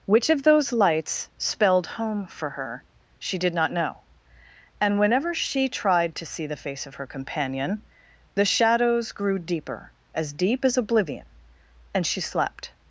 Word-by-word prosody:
Which 225 +7 +4
of 290 -4 +2
those 305 -2 +6
lights 170 -9 +2
spelled 185 -4 +3
home 215 -1 -4
for - - -6
her - - -8 0.4
she 185 - -3
did 180 -1 0
not 160 -2 +1
know, 170 -2 -2 0.8
and 205 -1 +2
whenever 255 +11 +3
she 270 -5 0
tried 175 -8 +1
to 165 - -6
see 155 0 -6
the 150 - -5
face 140 0 -7
of 135 - -15
her 140 - -7
companion, 135 - -4 0.5
the 200 0 +4
shadows 235 +2 +3
grew 200 -1 -1
deeper, 170 -3 -6 0.2
as 155 -2 -3
deep 210 - 0
as 260 -1 +3
oblivion, 220 - +1 0.7
and - - +1
she - - 0
slept. - - -3
200 Hz, 160 wpm, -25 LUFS, 160-235 Hz, 0.8 s, those